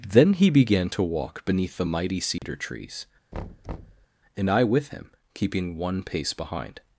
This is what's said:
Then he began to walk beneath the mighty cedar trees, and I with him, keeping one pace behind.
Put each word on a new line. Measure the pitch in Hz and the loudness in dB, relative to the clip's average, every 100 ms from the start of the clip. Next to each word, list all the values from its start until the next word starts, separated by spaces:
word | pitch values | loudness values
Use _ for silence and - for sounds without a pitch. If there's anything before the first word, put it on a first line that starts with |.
| - | 6
Then | 117 175 | 6 6
he | 185 190 | 6 6
began | 143 117 98 90 | 6 6 2 0
to | - | -2
walk | 87 82 69 - | -2 -2 -4 -6
beneath | - 92 92 - | -2 0 0 -2
the | |
mighty | 87 82 90 92 | -2 -2 -2 -4
cedar | - 90 - 69 | -4 -6 -8 -10
trees, | - 58 52 - - _ _ - - - - - - - _ _ _ - | -10 -10 -12 -14 -16 _ _ -12 -12 -14 -12 -12 -14 -20 _ _ _ -4
and | 95 | 2
I | 107 | 2
with | 120 127 143 | 4 2 -2
him, | - - _ _ | -16 -18 _ _
keeping | - 98 95 90 80 | -4 -2 -2 -4 -4
one | 90 92 | -4 -4
pace | - 85 71 | -4 -6 -6
behind. | - 80 82 55 - _ | -8 -8 -8 -10 -14 _